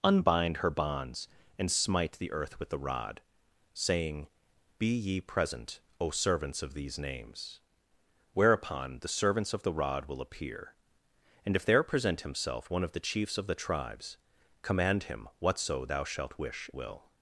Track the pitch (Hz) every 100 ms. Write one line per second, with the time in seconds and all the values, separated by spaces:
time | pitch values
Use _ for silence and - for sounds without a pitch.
0 | 95 98 87 85 85 82 87 76 76 71
1 | 64 - - - - - 92 - - 90
2 | 82 - 90 76 73 - - 71 67 64
3 | 53 - _ _ _ _ _ - - 85
4 | 80 76 73 _ _ _ _ _ 110 120
5 | 101 95 - - 78 64 55 - _ _
6 | 85 - 98 85 73 - 71 71 69 71
7 | 69 64 55 - - - _ _ _ _
8 | _ _ _ 95 110 110 - 69 65 64
9 | - - 101 104 101 107 95 78 69 69
10 | 69 67 65 - 69 53 - _ _ _
11 | _ _ _ _ - 95 - 120 160 143
12 | 113 85 - 67 - 60 - 87 87 85
13 | - 107 104 - 98 85 - 78 62 53
14 | - - _ _ _ _ - 92 92 101
15 | - 58 55 _ 87 - - 67 65 69
16 | 69 - 69 - 69 - - 65 58 50
17 | - _